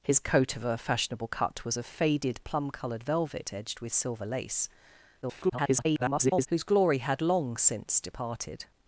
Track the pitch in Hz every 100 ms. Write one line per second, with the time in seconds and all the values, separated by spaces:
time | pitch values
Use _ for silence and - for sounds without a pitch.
0 | - 139 - 147 131 113 120 113 - 123
1 | - 110 113 - - - 120 120 120 -
2 | 160 147 131 120 - 151 143 - 127 117
3 | 120 165 160 - - 101 107 - 117 -
4 | 131 117 107 127 - - - - - -
5 | - _ 127 - 185 - 143 127 160 151
6 | 139 139 131 185 131 170 - 202 180 135
7 | 117 139 160 185 135 113 - 107 - -
8 | - - 120 117 - - - _